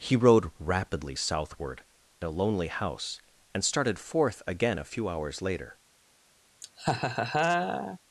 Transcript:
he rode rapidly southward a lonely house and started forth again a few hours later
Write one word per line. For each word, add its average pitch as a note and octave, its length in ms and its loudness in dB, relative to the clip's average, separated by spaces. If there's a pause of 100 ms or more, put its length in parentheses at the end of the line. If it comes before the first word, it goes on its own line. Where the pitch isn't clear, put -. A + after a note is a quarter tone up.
he - 120 2
rode A#2 420 8
rapidly D#2 580 -4
southward D2 680 -6 (400)
a E2 40 -4
lonely F#2 400 0
house - 540 -6 (320)
and F#2+ 100 -2
started B2+ 340 0
forth D3 480 0
again F#2 320 0
a D2 60 -8
few A2 240 -6
hours D#2 320 -4
later F2 380 -4 (2250)